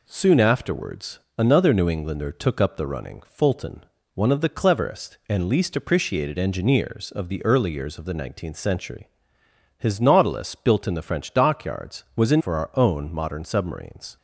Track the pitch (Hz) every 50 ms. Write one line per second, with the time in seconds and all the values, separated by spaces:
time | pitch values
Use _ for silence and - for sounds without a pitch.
0 | _ _ - - - 190 175 127 107 110 120 - - 101 82 - - 50 - -
1 | - - - _ _ _ _ - 113 117 139 170 185 170 117 95 87 87 82 80
2 | 76 78 76 73 73 71 - _ - 131 - - 101 95 - - 78 69 69 62
3 | 50 50 50 98 - _ _ - 151 143 123 - - 65 - - - _ _ _
4 | _ _ _ 95 101 123 139 147 160 156 _ - - 190 165 110 80 - - -
5 | - - - _ _ - 104 95 87 92 120 170 185 - - - - - 170 180
6 | - - 98 80 73 73 73 87 92 98 90 92 90 117 139 113 - - - -
7 | - - - 107 92 87 98 - - 107 123 131 107 87 78 69 67 76 76 -
8 | 78 90 87 80 67 62 - - - 80 76 - - 104 92 87 - - - -
9 | - _ _ _ _ _ _ _ _ _ _ _ _ _ _ _ - 117 98 101
10 | 117 135 165 196 151 95 67 53 - - - _ _ 123 110 101 - 104 87 80
11 | - - 87 73 71 - _ 127 131 151 151 - - - - 50 - - - -
12 | _ _ _ - 113 113 147 156 - 92 82 78 80 - - 131 127 104 80 73
13 | 71 78 82 78 80 78 76 78 - - - 104 92 87 60 50 50 - 50 -
14 | - - - _